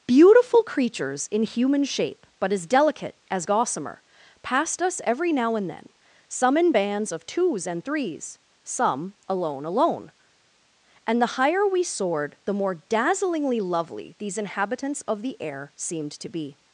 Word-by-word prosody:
Beautiful 455 Hz, -, +9 dB
creatures 230 Hz, -, -3 dB
in 215 Hz, +1 st, +1 dB
human 260 Hz, +6 st, +1 dB
shape, 275 Hz, -, -3 dB
but 195 Hz, -1 st, -1 dB
as 200 Hz, -4 st, -1 dB
delicate 280 Hz, -, +2 dB
as 185 Hz, -3 st, -3 dB
gossamer, 220 Hz, +6 st, -1 dB, 0.4 s
passed 285 Hz, +6 st, 0 dB
us 365 Hz, 0 st, 0 dB
every 320 Hz, +10 st, +1 dB
now 230 Hz, -5 st, +1 dB
and 200 Hz, -5 st, -3 dB
then, 155 Hz, -, -13 dB, 0.4 s
some 255 Hz, +4 st, +2 dB
in 340 Hz, 0 st, +5 dB
bands 205 Hz, -, 0 dB
of 165 Hz, 0 st, -9 dB
twos 345 Hz, -, 0 dB
and 170 Hz, -1 st, -6 dB
threes, 295 Hz, 0 st, -5 dB, 0.2 s
some 190 Hz, -, -2 dB
alone 160 Hz, -7 st, -3 dB
alone; 260 Hz, -, 0 dB, 1.0 s
and 230 Hz, +2 st, +2 dB
the 240 Hz, -, +1 dB
higher 310 Hz, +10 st, +3 dB
we 375 Hz, -3 st, +2 dB
soared 170 Hz, -, -3 dB
the 205 Hz, -, -2 dB
more 190 Hz, -5 st, -3 dB
dazzlingly 300 Hz, -, +1 dB
lovely 170 Hz, -3 st, -5 dB
these 205 Hz, -1 st, -7 dB
inhabitants 225 Hz, +8 st, -4 dB
of 215 Hz, 0 st, -3 dB
the 265 Hz, +1 st, -6 dB
air 140 Hz, -1 st, -9 dB
seemed 155 Hz, -4 st, -6 dB
to -, -, -11 dB
be. 150 Hz, -4 st, -9 dB
225 Hz, 155 wpm, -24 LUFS, 180-290 Hz, 1.0 s, Beautiful